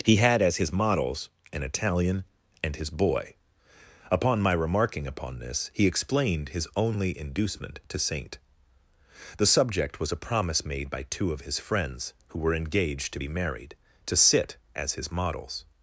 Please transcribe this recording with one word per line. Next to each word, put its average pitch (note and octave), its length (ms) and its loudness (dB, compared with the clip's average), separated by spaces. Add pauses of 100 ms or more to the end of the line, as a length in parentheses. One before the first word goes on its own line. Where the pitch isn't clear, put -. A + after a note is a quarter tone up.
He A2 120 8
had A#2+ 240 6
as F2+ 160 4
his F2+ 140 0
models F2+ 580 0 (240)
an D2 100 -4
Italian F#2 600 0 (400)
and D2+ 120 -2
his D#2 140 -6
boy. D#2 460 0 (720)
Upon G#2+ 320 2
my F#2+ 120 6
remarking E2 540 2
upon B1+ 320 -8
this, A#1+ 340 -6
he G2+ 140 4
explained F#2 640 0
his E2 260 -4
only G2+ 420 0
inducement D#2 640 -4 (100)
to - 100 -4
saint - 400 -4 (960)
the G#2 80 4
subject G2 540 2
was D#2 120 -2
a E2+ 60 -2
promise F#2 480 -2
made C#2+ 240 -4
by C2+ 140 -6
two F2 280 -2
of D2 100 -4
his - 180 -6
friends, C#2+ 540 -4 (140)
who - 120 -8
were E2 140 2
engaged D#2+ 600 -2
to D2 60 -8
be C#2+ 100 -6
married, D2+ 480 -6 (300)
to - 120 0
sit - 400 4 (180)
as C#2+ 180 -4
his - 180 -8
models. E2 540 -6 (180)